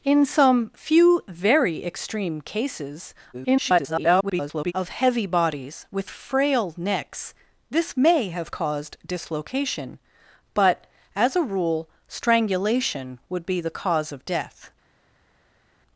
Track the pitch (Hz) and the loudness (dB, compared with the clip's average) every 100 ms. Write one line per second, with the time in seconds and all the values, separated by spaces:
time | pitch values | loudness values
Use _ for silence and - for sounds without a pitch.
0 | 277 285 285 - 269 247 226 _ - 320 | 4 4 4 6 6 4 0 _ 2 6
1 | 339 349 - 170 196 294 208 156 175 - | 6 4 0 -2 2 4 2 -2 -6 -8
2 | - 214 185 156 - 214 269 - 143 147 | -8 -6 -4 -6 -6 -6 -6 -6 -10 -10
3 | - - - 123 131 262 - 180 135 156 | -16 -20 -16 -8 0 0 4 2 2 0
4 | 160 180 196 180 147 160 165 175 180 - | 2 2 2 -2 -4 -4 -4 -4 -6 0
5 | 254 240 196 175 165 147 131 - - 196 | 0 0 0 0 0 -2 -10 -14 -8 -8
6 | - - - 262 285 269 190 160 185 185 | -8 -14 -4 0 2 0 -2 -4 -2 -2
7 | - - - _ _ _ _ 294 330 - | -4 -14 -16 _ _ _ _ -2 -2 2
8 | 294 339 202 170 165 - 156 147 151 - | 4 4 0 -6 -8 -4 -2 -2 -6 -16
9 | - 180 - 156 156 269 277 - 127 - | -8 -8 -4 -6 -4 -4 -4 -6 -8 -12
10 | _ _ _ _ _ - 190 - _ _ | _ _ _ _ _ 4 4 2 _ _
11 | _ 196 247 359 262 190 170 160 165 _ | _ -2 0 2 0 0 0 -2 -4 _
12 | _ - - 233 220 185 202 247 - 139 | _ -6 0 2 2 0 0 0 -2 -6
13 | 131 127 _ 180 170 185 165 - 196 160 | -10 -14 _ -6 -2 -2 -4 -4 0 0
14 | 156 135 - 175 127 _ - _ _ _ | -2 -10 -4 -4 -4 _ -20 _ _ _
15 | _ _ _ _ _ _ _ _ _ | _ _ _ _ _ _ _ _ _